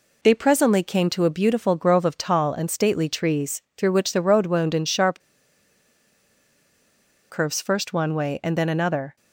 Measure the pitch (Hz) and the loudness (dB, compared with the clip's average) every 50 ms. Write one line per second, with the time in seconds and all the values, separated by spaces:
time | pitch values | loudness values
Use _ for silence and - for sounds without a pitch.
0 | _ _ _ _ _ 220 226 - - 269 294 277 294 247 208 190 180 - - 190 | _ _ _ _ _ 4 4 4 4 2 4 4 4 2 2 2 0 0 0 0
1 | 175 175 - 185 175 165 156 180 196 220 233 233 - 208 180 160 - 180 180 180 | 0 0 0 0 0 0 0 2 0 0 0 0 0 -2 -2 2 2 2 2 4
2 | 170 170 147 - - - 180 165 151 147 - - 160 170 - - 202 214 - 160 | 2 0 -4 -4 -4 0 0 0 0 -2 -2 -4 -6 -6 -2 0 0 0 0 0
3 | 160 151 - - - 165 156 147 143 139 - - _ _ _ - - 190 185 190 | -2 -4 -4 -2 -2 0 0 0 -2 -4 -8 -10 _ _ _ -2 -2 2 2 0
4 | 190 - - 190 170 190 202 214 190 170 175 170 165 160 160 160 160 - - - | 0 0 -4 0 2 4 4 4 4 2 0 0 0 0 0 -2 -2 -2 0 0
5 | 190 185 180 _ _ _ _ _ _ _ _ _ _ _ _ _ _ _ _ _ | 0 0 0 _ _ _ _ _ _ _ _ _ _ _ _ _ _ _ _ _
6 | _ _ _ _ _ _ _ _ _ _ _ _ _ _ _ _ _ _ _ _ | _ _ _ _ _ _ _ _ _ _ _ _ _ _ _ _ _ _ _ _
7 | _ _ _ _ _ _ - - 160 151 - - - - 196 202 - - - 170 | _ _ _ _ _ _ -4 -4 -4 -2 -4 -6 -2 -2 -2 -2 -2 -4 -4 -4
8 | 160 156 156 156 147 143 143 - - 165 165 165 165 165 160 160 170 175 160 143 | -2 -2 -2 -2 -4 -4 -6 -6 -4 -4 -2 -2 0 0 0 -2 -2 -2 -2 -4
9 | 135 139 _ _ _ _ | -6 -8 _ _ _ _